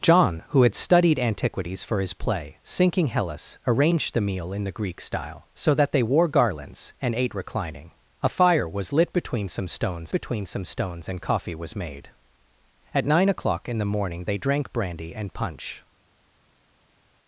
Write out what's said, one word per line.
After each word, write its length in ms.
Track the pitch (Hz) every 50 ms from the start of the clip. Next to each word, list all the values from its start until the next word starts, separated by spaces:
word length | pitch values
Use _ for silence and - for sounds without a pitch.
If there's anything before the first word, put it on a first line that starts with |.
John, 400 | - - 165 185 160 98 85 82 - -
who 140 | - 135 123
had 100 | 117 -
studied 460 | - - - 175 175 170 170 151 123
antiquities 640 | 123 117 104 - - 113 - - 87 87 92 - -
for 180 | - 117 98
his 140 | 98 92 -
play, 420 | _ - - 104 87 76 76 - _ _
Sinking 440 | - - - 180 180 - 190 165
Hellas, 520 | 127 101 - 98 85 82 - - - - - _
arranged 480 | 131 117 120 143 165 175 160 - - -
the 60 | 113
meal 300 | 104 98 95 92 85 87
in 120 | 98 101 101
the 80 | 98
Greek 280 | 92 - 107 92 87 -
style, 480 | - - - 85 71 73 78 76 - _ _
so 220 | - - 156 143
that 160 | 139 143 -
they 100 | - 139
wore 260 | 117 107 131 156 175
garlands, 680 | 156 135 147 123 107 85 73 71 101 - - - - - _
and 140 | - 123 113
ate 220 | 123 127 120 -
reclining. 560 | 101 90 - - 107 87 82 78 73 80 82 _ _ _ _ _ _ -
A 60 | 131
fire 380 | - - 180 180 175 139 90
was 240 | 82 87 101 98 -
lit 220 | 139 151 170 - -
between 340 | 175 - - - 110 101
some 200 | 95 - - 98
stones 440 | 90 - - - 98 87 82 85 -
between 340 | - 175 - - 123 107 101
some 200 | - - 104 92
stones 440 | - - - 107 92 87 85 -
and 140 | - 92 90
coffee 340 | - - 123 92 - - 82
was 220 | 80 85 80 -
made. 320 | 104 90 78 71 71 - - _ _ _ _ _ _ _ _ _ _ _ _ _ _ _ _ -
At 100 | 143 120
nine 240 | 135 151 170 190 196
o'clock 400 | 185 - - 110 85 82 _ -
in 80 | 120
the 80 | 110 104
morning 400 | 101 104 104 101 90 85 87 90
they 140 | 107 101 98
drank 340 | - 139 139 147 139 -
brandy 420 | - 120 101 90 85 82 82 82 -
and 200 | 107 104 95 _
punch. 500 | - 120 92 78 - - - - - _ _ _ _ _ _ _ _ _ _ _ _ _ _ _ _ _ _ _ _ _ _ _ _ _ _ _ _ _